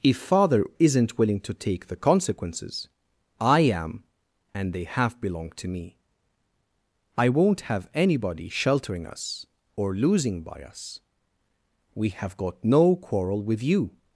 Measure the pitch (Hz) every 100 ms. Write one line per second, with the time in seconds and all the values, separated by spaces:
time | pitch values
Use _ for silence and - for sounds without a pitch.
0 | 139 123 - 190 196 117 - _ 165 135
1 | 113 - 110 101 - 101 - 90 - 87
2 | 143 185 - - 87 - - - - _
3 | _ _ _ _ 113 151 147 87 80 107
4 | _ _ _ _ _ 101 95 87 85 -
5 | 120 - 101 85 82 - 95 90 85 _
6 | _ _ _ _ _ _ _ _ _ _
7 | _ - 123 135 196 190 - 104 92 151
8 | 185 143 101 82 98 - 135 139 - 90
9 | 82 - - - - _ _ - 98 95
10 | 143 202 131 87 78 71 67 - - -
11 | _ _ _ _ _ _ _ _ _ -
12 | 107 - 98 - 92 - 110 143 175 180
13 | - 101 90 104 104 110 131 196 110 _
14 | _